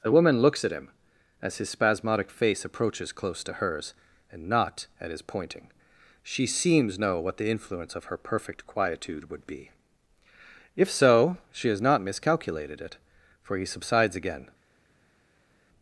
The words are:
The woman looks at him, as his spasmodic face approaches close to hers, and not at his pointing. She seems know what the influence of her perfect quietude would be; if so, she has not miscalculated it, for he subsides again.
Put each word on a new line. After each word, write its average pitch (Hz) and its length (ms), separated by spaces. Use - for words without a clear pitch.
The 110 80
woman 147 320
looks 147 240
at 92 60
him, 69 200
as 95 140
his 107 120
spasmodic 107 600
face 107 340
approaches - 480
close 90 320
to 92 100
hers, 80 400
and 85 180
not 107 380
at 85 100
his 80 120
pointing. - 460
She - 240
seems 127 520
know 95 200
what 90 180
the 110 140
influence 90 440
of 85 100
her - 120
perfect - 500
quietude 82 640
would 73 160
be; 67 240
if 185 140
so, 131 460
she - 180
has 101 120
not 127 200
miscalculated 90 800
it, - 160
for 101 140
he 92 80
subsides 107 500
again. 80 340